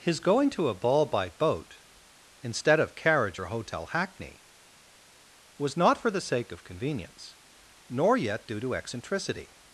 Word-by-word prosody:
His 170 Hz, -3 st, +1 dB
going 260 Hz, +11 st, +5 dB
to 275 Hz, -, -1 dB
a -, -, 0 dB
ball 125 Hz, +10 st, +3 dB
by 95 Hz, -9 st, -1 dB
boat, 85 Hz, -, -2 dB, 0.6 s
instead 150 Hz, +7 st, +4 dB
of -, -, 0 dB
carriage 150 Hz, -, +3 dB
or 95 Hz, -1 st, -7 dB
hotel 115 Hz, -1 st, -7 dB
hackney, -, -, -5 dB, 1.1 s
was 145 Hz, -1 st, -3 dB
not 180 Hz, +11 st, +6 dB
for 240 Hz, -4 st, 0 dB
the 195 Hz, -4 st, -2 dB
sake 120 Hz, -7 st, -2 dB
of 85 Hz, -, -14 dB
convenience, 130 Hz, +8 st, -8 dB, 0.5 s
nor -, -, +4 dB
yet -, -, -3 dB
due 110 Hz, -, -6 dB
to 125 Hz, +2 st, -3 dB
eccentricity. 185 Hz, +11 st, -5 dB
135 Hz, 155 wpm, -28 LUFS, 110-170 Hz, 1.1 s, not